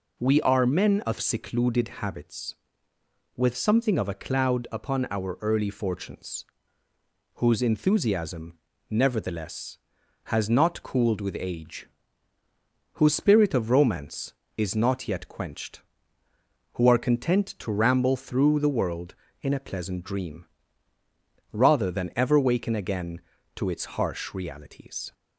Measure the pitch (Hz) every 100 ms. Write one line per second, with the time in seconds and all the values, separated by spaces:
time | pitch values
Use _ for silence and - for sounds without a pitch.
0 | _ _ 127 139 - 131 123 151 208 202
1 | - 110 - 107 - 120 123 120 117 -
2 | 101 85 - - - - _ _ _ _
3 | _ _ _ - 123 123 - 226 226 156
4 | 98 98 - 135 131 123 120 110 - 135
5 | 127 101 95 87 107 110 104 - 98 90
6 | - 82 - - - _ _ _ _ _
7 | _ _ _ - 120 110 120 107 185 208
8 | 127 90 80 82 82 - _ _ _ 110
9 | 131 120 95 82 78 - - - _ _
10 | _ _ - 113 104 120 170 - - 131
11 | 117 107 98 87 92 82 80 - - _
12 | _ _ _ _ _ _ _ _ _ -
13 | 151 - - 214 208 131 110 131 135 82
14 | 71 - - _ _ - 101 107 117 127
15 | - 90 - - 85 73 - - _ _
16 | _ _ _ _ _ _ _ - 123 120
17 | 127 120 - 196 196 - - 104 117 127
18 | 127 131 - 123 147 151 147 131 92 85
19 | 87 - _ _ 135 139 - 92 87 90
20 | 90 98 87 76 - _ _ _ _ _
21 | _ _ _ _ _ 104 131 143 98 90
22 | 90 - 127 147 131 123 - 110 95 95
23 | 87 85 _ _ _ - 95 85 - -
24 | 90 - - 95 87 71 73 - - -
25 | - _ _